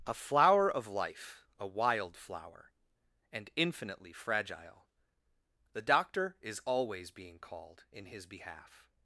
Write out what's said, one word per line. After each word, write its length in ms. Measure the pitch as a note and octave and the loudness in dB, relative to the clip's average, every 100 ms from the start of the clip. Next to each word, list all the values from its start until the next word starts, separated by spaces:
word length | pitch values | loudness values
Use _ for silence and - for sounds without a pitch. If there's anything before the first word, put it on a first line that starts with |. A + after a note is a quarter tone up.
| - | -6
A 80 | |
flower 540 | A2+ - C#3+ E3 G3+ G3 | -6 2 8 10 8 6
of 180 | C3+ G#2+ | 0 -4
life, 580 | G2+ E2 - - - _ _ | -2 -2 -6 -16 -18 _ _
a 80 | G2+ | -6
wild 500 | G2 A#2+ A2+ F2+ E2+ | 0 2 2 -2 -10
flower, 540 | - F2 E2 - - _ _ _ _ _ _ | -12 -12 -12 -18 -20 _ _ _ _ _ _
and 200 | A2 G2+ | -12 -8
infinitely 560 | - E3+ - G#2+ F#2+ F2+ | -2 -2 -2 -10 -10 -14
fragile: 760 | E2 - G#2+ G2+ E2 E2+ - _ _ _ _ _ _ _ _ _ | -12 -2 0 -2 -10 -14 -20 _ _ _ _ _ _ _ _ _
the 80 | - | -6
doctor 540 | A2+ C#3+ F#3 G3 F#3+ - | 4 4 4 -2 -2 -4
is 180 | A2 G#2 | -10 -6
always 460 | - B2+ A#2+ F#2 F2+ | 0 0 0 -4 -10
being 260 | - F2+ E2+ | -16 -18 -18
called 480 | - E2+ E2 E2+ _ | -14 -14 -14 -20 _
in 160 | - F#2+ | -18 -14
his 180 | G#2+ | -16
behalf. 640 | F2 F#2+ - D#2+ - - - _ | -14 -14 -14 -16 -20 -20 -20 _